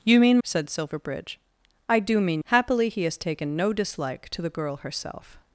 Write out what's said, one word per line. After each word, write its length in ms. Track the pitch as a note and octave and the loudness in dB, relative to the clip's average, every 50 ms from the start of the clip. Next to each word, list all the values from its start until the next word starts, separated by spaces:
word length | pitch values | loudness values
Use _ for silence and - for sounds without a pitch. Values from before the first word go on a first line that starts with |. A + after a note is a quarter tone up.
| _ | _
"You 160 | A3 A#3 A#3+ | 6 6 8
mean," 200 | A#3+ B3 B3 B3 | 8 8 6 4
said 260 | - - - E3+ D3 - | 2 0 -2 -2 -4 -2
Silverbridge. 680 | - - D#3 C#3+ - D3 _ D3 C3+ D3 - - - _ _ _ _ _ _ _ _ _ _ - | -6 -6 -6 -6 -8 -8 _ -8 -8 -8 -10 -12 -16 _ _ _ _ _ _ _ _ _ _ 0
"I 100 | A#3 A3+ | 0 2
do 220 | G3 G#3+ A3 G#3+ | 2 2 2 2
mean. 200 | G3 F3 D#3+ D#3 - | 2 2 0 -2 0
Happily 440 | - A#3+ B3 A#3+ - B3+ A#3 A3+ A3+ | 2 2 2 2 2 0 0 0 0
he 140 | - G#3 E3+ | 0 -2 -2
has 140 | D#3+ - | -2 -4
taken 380 | - - F3 D#3 - D#3 D3 D3 | -4 -6 -6 -4 -4 -4 -4 -2
no 180 | D#3+ F#3 G#3+ G#3+ | -2 -2 0 0
dislike 560 | G#3 G3+ - - - D3 C3 B2+ - - - | -2 -4 -4 -4 -6 -6 -6 -6 -10 -12 -12
to 120 | - - | -10 -6
the 80 | E3+ E3 | -6 -6
girl 280 | - E3 D#3 D3 C#3 | -6 -6 -6 -6 -8
herself. 600 | C#3+ - C3 - - - - - - - - - - _ _ | -8 -10 -10 -10 -10 -10 -10 -12 -14 -18 -20 -20 -20 _ _